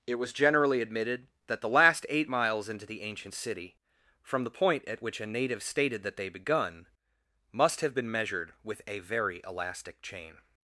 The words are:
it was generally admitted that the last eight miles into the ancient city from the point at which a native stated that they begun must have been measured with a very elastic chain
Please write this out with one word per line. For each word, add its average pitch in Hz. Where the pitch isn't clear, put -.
it 123
was 120
generally 143
admitted 113
that 113
the 113
last 160
eight 151
miles 110
into 107
the 110
ancient 104
city 90
from 127
the 117
point 180
at 110
which 113
a 107
native 117
stated 123
that 101
they 95
begun 95
must 147
have 143
been 117
measured 101
with 107
a 104
very 95
elastic 90
chain 80